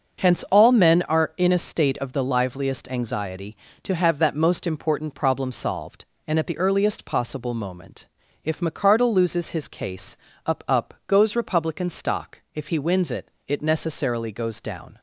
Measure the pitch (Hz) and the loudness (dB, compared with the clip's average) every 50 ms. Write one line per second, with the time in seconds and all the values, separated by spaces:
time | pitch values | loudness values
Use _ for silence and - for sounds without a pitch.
0 | _ _ _ - - 180 180 - - - 185 208 220 247 254 226 180 160 165 175 | _ _ _ 0 2 2 2 2 0 2 6 6 6 8 6 6 6 6 6 4
1 | - - 160 160 160 - _ - 180 175 180 175 - - - - 151 139 131 - | 2 2 2 2 2 0 _ 0 2 2 2 0 -2 -4 -2 0 2 2 2 -2
2 | 139 131 127 147 127 131 131 123 127 131 - 135 139 135 131 - - - 131 123 | -6 -4 -2 -2 -2 0 2 2 0 0 -2 -2 -2 -2 -4 -4 -8 -6 -4 -4
3 | 120 107 117 107 101 95 92 92 98 104 110 _ - - - _ _ - 185 160 | -2 -2 -4 -4 -4 -6 -6 -8 -10 -12 -12 _ -20 -20 -20 _ _ -4 -2 2
4 | 180 170 156 143 160 143 - 147 160 170 180 - - 175 160 147 - 160 151 127 | 2 0 2 2 0 0 2 2 2 2 2 0 -2 -4 -4 -2 -2 -2 -2 -2
5 | 151 151 - - - 135 131 127 135 127 120 - - 113 95 85 76 87 - _ | -4 -8 -6 0 0 0 0 0 -2 -6 -6 -4 -4 -4 -4 -4 -8 -10 -14 _
6 | - _ _ _ _ - 156 160 151 - - - 180 190 196 202 202 208 202 - | -20 _ _ _ _ -2 -2 -2 -2 -2 -4 -2 0 0 2 2 0 0 -2 -4
7 | - - - 131 120 - - 131 120 123 120 113 107 95 87 90 90 92 - - | -10 -2 -2 -2 -2 -2 -8 -6 -4 -4 -4 -4 -6 -8 -10 -12 -16 -18 -18 -20
8 | - _ _ _ _ _ _ _ _ 156 156 - 170 165 - - - 196 214 226 | -20 _ _ _ _ _ _ _ _ -6 -4 -2 -4 -4 -4 2 4 4 4 4
9 | 247 240 220 185 180 170 - 175 165 - - 160 - - - - 131 98 92 95 | 2 2 4 2 2 2 0 -4 -6 -4 -6 -6 -6 -6 -10 -8 -6 -6 -6 -8
10 | - - - _ _ _ _ _ _ - 160 _ - - 135 120 - _ - _ | -12 -18 -20 _ _ _ _ _ _ -4 -4 _ 0 0 0 0 0 _ -20 _
11 | _ - 196 202 214 214 - 240 226 - - 170 151 160 156 - 180 180 - - | _ 2 4 4 4 4 2 -4 -4 0 -2 0 0 0 -4 -2 -4 -4 -4 -4
12 | - 135 104 85 78 _ - - _ _ _ 156 147 - 170 151 135 165 180 190 | -4 -2 -2 -2 -4 _ -20 -20 _ _ _ -10 -4 -2 -2 -2 0 0 0 0
13 | 180 131 123 98 - _ _ _ _ - 147 139 147 156 156 160 - 160 - - | 0 0 -4 -8 -8 _ _ _ _ -4 -4 -2 0 0 0 0 -2 -6 -4 -2
14 | 147 127 120 117 113 113 110 - 117 113 110 - - - 95 85 - 87 - - | -2 -2 -2 -2 -4 -6 -4 -4 -4 -4 -6 -6 -8 -8 -8 -8 -12 -16 -20 -20